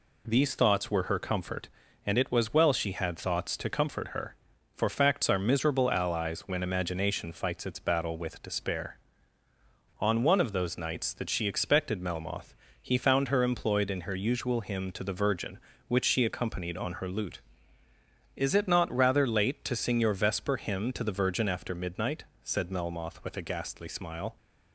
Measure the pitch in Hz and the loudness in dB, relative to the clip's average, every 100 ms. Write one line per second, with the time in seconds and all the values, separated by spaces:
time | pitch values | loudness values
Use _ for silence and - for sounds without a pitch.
0 | _ _ - 117 139 - 117 101 - 101 | _ _ 0 2 2 4 6 6 2 0
1 | - 98 - 101 - - - - _ _ | 2 -2 0 -2 0 -8 -10 -20 _ _
2 | - 107 131 123 110 151 165 127 104 - | 0 0 2 2 2 4 4 2 -2 -2
3 | 90 82 92 87 - - 110 - 151 - | -2 -2 -2 -2 -2 -6 -4 0 -2 -2
4 | - - - - _ _ _ - 110 - | -6 -6 -8 -14 _ _ _ -2 0 4
5 | 143 - - 98 101 135 156 135 127 92 | 2 4 2 2 4 2 2 2 2 2
6 | 90 82 82 80 - 92 90 92 90 92 | 0 0 -2 -4 -4 -2 0 0 0 0
7 | 101 - 82 - 92 87 95 - - 85 | 0 -2 -8 -4 -4 -4 -8 -4 0 0
8 | 82 82 82 - - - - 82 80 - | 0 -4 -6 -8 -8 -6 -4 -4 -6 -14
9 | _ _ _ _ _ _ _ _ _ _ | _ _ _ _ _ _ _ _ _ _
10 | 107 113 131 196 127 95 90 - 82 85 | 2 4 4 4 2 0 -2 -2 -4 -4
11 | - - 92 - 107 - - 151 - 101 | -6 -6 -6 -2 -2 -2 2 2 2 -2
12 | 90 82 82 85 - _ - _ - 123 | -2 -4 -4 -8 -10 _ -20 _ -2 2
13 | 139 135 139 131 123 123 113 104 101 95 | 4 2 2 2 2 0 2 2 0 -2
14 | 87 95 104 123 127 120 110 95 95 - | -4 -2 0 0 0 -2 -2 -4 -4 -4
15 | 95 92 104 95 - 95 - - _ 123 | -6 2 2 2 -4 -12 -20 -20 _ 0
16 | - - 113 - 117 - 87 85 90 85 | 2 2 0 0 -2 -2 -4 -4 -6 -4
17 | 92 95 98 - _ _ _ _ _ _ | -4 -4 -4 -8 _ _ _ _ _ _
18 | _ _ _ - 135 196 202 175 175 123 | _ _ _ -4 2 2 4 4 4 4
19 | 127 135 131 110 104 - - 120 - 120 | 4 4 2 2 0 -2 -4 -2 0 2
20 | 113 95 104 - - 135 - 95 113 - | 2 4 2 0 -2 -4 -2 -2 -2 -2
21 | 107 95 95 92 107 90 - 87 90 95 | -4 0 0 2 0 -2 -4 -4 -4 -2
22 | 113 160 - _ - - 87 92 85 85 | -4 -4 -12 _ -6 -4 -2 -2 -2 -4
23 | 82 - - - 82 85 - - 85 - | -6 -8 -8 -8 -6 -6 -6 -10 -10 -8
24 | 85 82 101 - _ _ _ | -8 -6 -8 -10 _ _ _